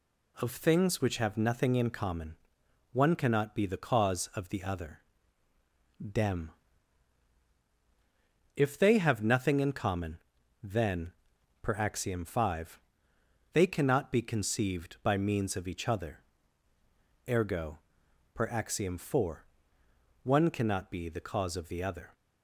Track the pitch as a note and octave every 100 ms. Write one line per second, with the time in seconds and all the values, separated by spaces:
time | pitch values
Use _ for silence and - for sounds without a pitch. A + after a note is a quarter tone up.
0 | _ _ _ - B2 - E3 E3 F#3 -
1 | B2 - G#2+ G#2+ A2 A#2+ C3 B2+ A#2+ -
2 | G2 E2+ D#2+ D#2+ _ _ _ _ _ B2
3 | D3 E3+ C3 A2+ G#2+ - G2 F#2 - A#2+
4 | G2+ F#2 - - F2 G2+ F#2 F#2+ D2+ B1+
5 | _ _ _ _ _ _ _ _ _ _
6 | A#2+ A2 G#2 F2+ D#2+ - _ _ _ _
7 | _ _ _ _ _ _ _ _ _ _
8 | _ _ _ _ _ - C#3 - G3 A3+
9 | D#3+ A2+ G#2+ B2+ D#3 C#3+ C#3 C3+ G#2+ F2
10 | D#2+ D#2+ _ _ _ _ G#2 G#2+ A2 F2+
11 | E2 _ _ _ _ _ - G#2 G#2 -
12 | G2+ F2+ E2+ B2 G#2+ E2 E2 - _ _
13 | _ _ _ _ _ D3+ F#3 - C#3 C3
14 | - B2 - A2+ F#2+ - G2+ F2+ E2 -
15 | A2 G2+ G2+ G2+ F#2+ G2+ F2+ E2+ - G#2+
16 | D#2+ C#2+ _ _ _ _ _ _ _ _
17 | _ _ - A#2+ G#2 F2+ D#2 D#2 _ _
18 | _ _ _ - A2+ A#2 - - F#2+ F2+
19 | - C#3+ F2+ D2+ _ _ _ _ _ _
20 | _ _ B2 C#3+ E3 - A2 F#2+ F#2+ F2+
21 | E2+ E2 - A2 F#2 F2 D#2+ E2+ F#2 F2+
22 | - _ _ _